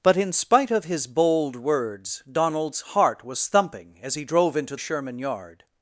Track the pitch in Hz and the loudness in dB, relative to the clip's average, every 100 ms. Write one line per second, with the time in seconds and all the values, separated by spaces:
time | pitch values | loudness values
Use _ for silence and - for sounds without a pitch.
0 | 185 185 196 - - 247 269 220 160 170 | 6 4 0 -4 2 2 4 -2 -2 -6
1 | 127 123 165 160 147 123 131 147 113 101 | -2 2 4 4 0 -4 -2 0 -2 -6
2 | 98 - 135 139 160 156 156 - - 208 | -12 -12 -6 0 0 0 -4 -6 -4 2
3 | 160 110 120 127 - 202 185 98 85 85 | 2 2 -10 -8 2 2 2 -10 -18 -14
4 | 123 151 135 165 175 147 135 139 - 151 | -8 -8 0 2 2 0 -4 -10 -6 -6
5 | 135 123 139 110 87 85 _ _ | -6 -8 -6 -8 -10 -20 _ _